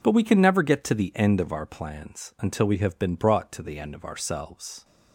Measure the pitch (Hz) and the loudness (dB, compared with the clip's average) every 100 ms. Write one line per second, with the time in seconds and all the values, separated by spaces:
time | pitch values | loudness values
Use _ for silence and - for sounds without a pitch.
0 | 233 226 220 190 190 190 147 139 - 110 | 4 2 4 6 6 4 2 0 0 -2
1 | 92 - 104 98 82 78 78 - 78 76 | -2 2 2 4 0 -4 -8 -10 -12 -12
2 | - - - _ 98 - 107 98 98 - | -16 -16 -18 _ -6 0 0 2 0 -2
3 | 92 87 110 104 - - 78 73 73 71 | -4 0 2 2 -2 -14 -12 -10 -12 -12
4 | 76 76 - 78 73 - - - _ _ | -14 -12 -8 -8 -8 -16 -18 -18 _ _
5 | _ | _